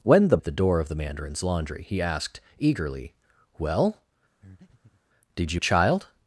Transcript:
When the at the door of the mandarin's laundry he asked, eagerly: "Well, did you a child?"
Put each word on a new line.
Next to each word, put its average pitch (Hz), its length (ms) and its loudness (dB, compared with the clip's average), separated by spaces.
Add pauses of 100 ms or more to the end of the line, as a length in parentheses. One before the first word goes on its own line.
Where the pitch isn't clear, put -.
When 185 260 6
the 98 80 6
at 82 80 -4
the 82 80 -6
door 90 280 2
of 78 80 -4
the 78 80 -6
mandarin's 76 480 -8
laundry 87 440 -4
he 92 140 -4
asked, 82 380 -6 (180)
eagerly: 76 560 -4 (420)
"Well, 131 460 -2 (1300)
did 82 160 -2
you 85 80 -2
a 85 40 -2
child?" 101 500 2 (180)